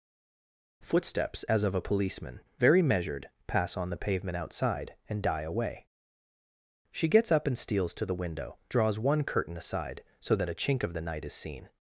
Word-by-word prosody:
Footsteps - - 0
as 110 -2 +3
of 100 -2 +1
a - - +2
policeman, 95 -10 -2 0.2
very 180 +4 +8
measured, 85 - 0 0.2
pass 90 +3 0
on 90 -1 -3
the 90 - -3
pavement 95 -2 -2
outside, 85 -2 -2
and 105 -1 -3
die 80 -7 0
away. 80 +2 -4 1.0
She 165 - 0
gets 220 +6 +6
up 155 -2 +4
and 135 -4 +1
steals 100 -7 0
to - - -3
the 95 - -2
window, 90 -3 -6
draws 110 -3 +2
one 140 +6 +3
curtain 85 -10 -1
aside 85 - -5 0.2
so - - +2
that 90 - 0
a - - -4
chink 130 +8 +1
of - - -1
the 85 - -4
night 80 -2 -5
is - - -5
seen. - - -5
95 Hz, 180 wpm, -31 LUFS, 85-120 Hz, 1.0 s, very